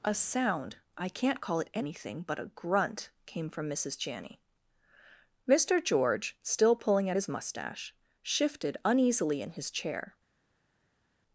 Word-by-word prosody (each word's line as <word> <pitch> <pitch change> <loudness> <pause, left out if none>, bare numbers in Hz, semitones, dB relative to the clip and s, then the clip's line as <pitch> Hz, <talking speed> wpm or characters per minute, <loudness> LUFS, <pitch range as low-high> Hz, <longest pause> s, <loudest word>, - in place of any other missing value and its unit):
A 210 0 0
sound, 250 -2 +2 0.2
I 180 +1 -4
can't 255 +6 -1
call 165 -3 -2
it 160 - -4
anything 155 +2 -6
but 155 -3 -5
a - - -7
grunt, 200 +2 -1 0.2
came 160 -2 -7
from 155 -1 -6
Missus 145 -1 -1
Janney. 140 - -8 1.1
Mister 295 +7 +5
George, 340 - +1
still 225 +2 +5
pulling 200 -4 +2
at 185 +1 0
his 195 0 +1
mustache, - - -5 0.3
shifted 290 - 0
uneasily 225 - +4
in - - -9
his - - -5
chair. - - -5
195 Hz, 140 wpm, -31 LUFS, 160-250 Hz, 1.1 s, Mister